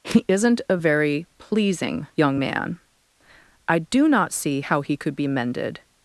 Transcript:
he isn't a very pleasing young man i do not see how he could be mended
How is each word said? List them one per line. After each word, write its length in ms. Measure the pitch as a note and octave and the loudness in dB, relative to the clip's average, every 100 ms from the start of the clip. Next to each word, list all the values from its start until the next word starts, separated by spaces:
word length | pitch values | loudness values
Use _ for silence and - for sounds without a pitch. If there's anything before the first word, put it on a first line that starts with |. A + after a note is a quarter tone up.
he 220 | - A3+ - | 2 2 2
isn't 340 | F#3+ A#3+ A#3+ - | 2 4 2 0
a 100 | F#3 | 0
very 500 | D#3+ D3+ D3+ D3 F3 _ | 2 2 2 -2 -6 _
pleasing 680 | - A3 G3+ F3 B2 D2+ D3+ - | -4 0 0 -2 -4 -6 -6 0
young 240 | D3 C3+ | 2 2
man 400 | C3 - - F3 _ _ _ _ _ - _ _ - | -2 -4 -6 -10 _ _ _ _ _ -20 _ _ -2
i 120 | E3+ | -2
do 280 | D#3+ B3+ D#4 | 2 2 4
not 240 | B3 E3+ | 4 0
see 300 | - D3+ C#3 | -4 -4 -4
how 220 | C#3 D3+ | 0 -2
he 140 | C#3 C#3+ | 0 -4
could 200 | D#3 C#3+ | -4 -2
be 120 | C#3+ | -2
mended 520 | C3+ A#2+ B2 A2+ A#2 _ _ | 0 -2 -4 -6 -8 _ _